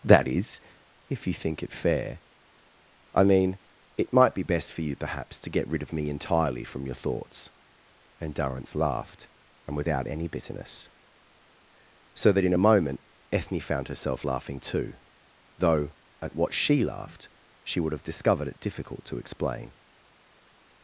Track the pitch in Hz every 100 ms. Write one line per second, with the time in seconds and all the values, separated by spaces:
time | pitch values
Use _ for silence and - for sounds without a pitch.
0 | - 82 65 71 107 - - - _ _
1 | _ 135 - - 82 78 - - 85 76
2 | 52 - _ _ _ _ _ _ _ _
3 | _ - 98 95 95 95 _ _ _ -
4 | - 127 123 98 85 85 - - 78 69
5 | 76 76 - - - 85 - 78 69 78
6 | 73 71 - 85 76 60 57 - 67 64
7 | - 58 - - - _ _ _ _ _
8 | _ _ 80 71 69 65 - 76 76 58
9 | - - - _ _ _ - 73 76 71
10 | 55 76 82 67 - 50 50 - - _
11 | _ _ _ _ _ _ _ _ _ _
12 | _ - 107 95 92 90 107 107 73 69
13 | _ _ _ 101 - 87 - 71 67 69
14 | - 64 71 64 - 69 - 82 57 -
15 | _ _ _ _ _ - 87 78 73 -
16 | _ _ 80 78 82 - - 147 85 50
17 | 50 - - _ _ _ - 92 78 76
18 | - - - 87 71 - 104 - - -
19 | - 62 - - 71 57 57 - _ _
20 | _ _ _ _ _ _ _ _